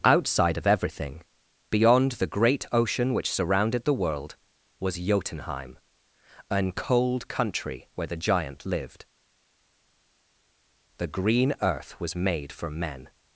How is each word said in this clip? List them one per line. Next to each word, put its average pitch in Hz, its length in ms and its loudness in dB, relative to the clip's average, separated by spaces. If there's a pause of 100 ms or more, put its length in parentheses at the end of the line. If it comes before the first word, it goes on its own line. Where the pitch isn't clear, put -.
Outside 113 540 4
of 85 80 -6
everything, 82 560 0 (480)
beyond 120 440 4
the 95 120 -2
great 113 460 0
ocean 120 420 0
which 98 180 -2
surrounded 101 540 0
the 147 80 2
world, 78 420 -2 (440)
was 92 180 -2
Jotunheim, 80 800 -4 (720)
an 98 220 0
cold 123 560 0
country 85 680 -6
where 85 140 -4
the 85 100 -6
giant 82 480 -2
lived. 85 400 -6 (1900)
The 90 80 -2
green 110 560 2
earth 85 380 -2
was 85 160 -6
made 87 360 -2
for - 200 -6
men. 76 380 -6 (260)